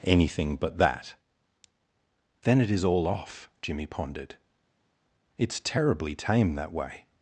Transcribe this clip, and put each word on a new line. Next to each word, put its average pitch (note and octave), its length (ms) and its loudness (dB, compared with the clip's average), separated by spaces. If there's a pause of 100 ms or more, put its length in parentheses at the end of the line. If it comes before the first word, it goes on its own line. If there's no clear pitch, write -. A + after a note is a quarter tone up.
"Anything E2 520 2
but D#2+ 240 -6
that." C#2+ 340 0 (1300)
"Then B2+ 180 4
it A2 120 2
is F#2+ 120 2
all F2+ 220 2
off!" - 460 -6 (100)
Jimmy D2+ 240 -6
pondered. C#2+ 500 -10 (1000)
"It's - 240 -4
terribly D#2+ 540 -2
tame G#2+ 400 2
that D2+ 180 -6
way." C#2 320 -8 (160)